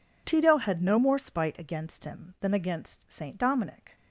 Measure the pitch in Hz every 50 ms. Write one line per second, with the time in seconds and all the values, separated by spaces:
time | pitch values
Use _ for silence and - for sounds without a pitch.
0 | _ _ _ _ _ - 320 320 302 320 311 277 - 214 185 170 180 185 208 233
1 | 254 269 269 277 - - _ 170 160 160 - - 165 - 170 156 160 160 - -
2 | - 151 - - 156 180 180 _ - 190 202 202 165 185 175 156 - - - -
3 | - _ - - 160 139 131 196 247 254 277 262 202 - - - _ - - _
4 | _ _